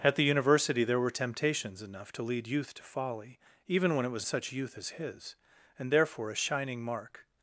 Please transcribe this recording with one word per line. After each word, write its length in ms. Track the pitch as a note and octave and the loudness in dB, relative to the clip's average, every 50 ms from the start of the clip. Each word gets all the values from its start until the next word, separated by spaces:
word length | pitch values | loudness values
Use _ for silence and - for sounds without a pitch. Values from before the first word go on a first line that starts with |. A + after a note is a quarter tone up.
| - | 6
At 120 | C#3+ C#3 | 4 4
the 80 | - D3 | 6 4
University 600 | C#3+ C#3+ C#3+ A#2+ C3+ D3 D3 - - C3+ A#2+ A#2 | 4 4 4 6 8 6 6 6 2 2 2 4
there 160 | A2 B2 B2 | 4 4 2
were 120 | B2 B2 | 2 0
temptations 680 | A#2+ - C3 A#2+ A#2 - D3+ D3+ D3 - - G#2+ F#2+ F#2 | 0 -2 -2 -2 -2 0 0 0 0 -2 -6 -8 -10 -10
enough 300 | G#2+ G2 G2 F#2+ G#2 - - | -12 -12 -10 -12 -12 -10 -8
to 100 | - A#2 | -6 -4
lead 240 | A#2 B2 A#2+ A2 | -2 -2 -4 -2
youth 260 | A2 C3+ D3 C#3 - - | -2 -4 -4 -4 -4 -12
to 80 | - - | -20 -20
folly, 560 | - - C#3 C3 C3 A#2 A2 G#2 B2 B2 _ _ - - _ _ | -8 -6 -4 -4 -4 -6 -8 -10 -14 -18 _ _ -20 -20 _ _
even 280 | - F3+ F#3 F3+ F3+ D#3 | 0 0 2 4 4 2
when 100 | C3+ A#2+ | 2 0
it 40 | B2+ | 0
was 160 | A#2+ A2 - | -2 -4 -4
such 280 | - - B2+ - - | -2 -4 -4 -4 -4
youth 260 | B2+ C3 C3+ B2 - | -6 -6 -6 -6 -8
as 120 | G#2+ - - | -12 -12 -12
his, 460 | - E3 E3 B2+ F#2+ - - - - _ _ _ _ _ _ _ _ | -10 -8 -8 -8 -10 -10 -16 -18 -18 _ _ _ _ _ _ _ _
and 140 | - C3+ B2+ | -10 -2 2
therefore 380 | C#3 D#3 D#3+ D3+ - - A2 G#2+ | 4 4 4 2 -2 -8 -6 -6
a 60 | G#2+ | -4
shining 460 | - - - D3 C#3 C#3 C3+ B2 A#2+ | -4 -2 -2 -2 -2 -2 -4 -6 -6
mark. 440 | A#2 A#2 A#2 A2 G#2 A#2+ - - - _ _ _ | -6 -6 -6 -6 -8 -12 -20 -20 -20 _ _ _